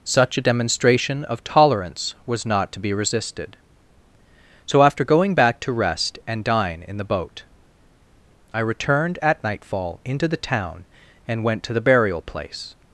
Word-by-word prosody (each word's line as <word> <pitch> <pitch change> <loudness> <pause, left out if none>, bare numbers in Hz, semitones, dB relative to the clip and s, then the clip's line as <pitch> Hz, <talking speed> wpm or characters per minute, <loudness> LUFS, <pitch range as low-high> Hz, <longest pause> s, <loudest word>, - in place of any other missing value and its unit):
Such 130 0 +3
a - - +1
demonstration 125 +3 +2
of 115 -4 -7
tolerance 130 - +3
was 120 -2 -4
not 100 -4 -1
to - - -12
be 100 +1 -3
resisted. 105 +1 -4 1.1
So 140 - +6
after 145 0 +4
going 180 +5 +3
back 120 -5 +4
to 135 - -4
rest, 115 -3 -1
and 115 -1 -6
dine 100 -7 -1
in 100 - -11
the 100 - -6
boat, 95 -4 -5 1.1
I 110 - -2
returned 140 +9 0
at 155 +1 +2
nightfall 95 -4 -6
into 140 +6 -2
the 165 - -2
town 95 - -5 0.4
and 115 -1 -4
went 110 -2 -1
to 120 - -6
the 115 - +1
burial 115 -5 +4
place. - - -11
115 Hz, 160 wpm, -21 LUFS, 105-135 Hz, 1.1 s, So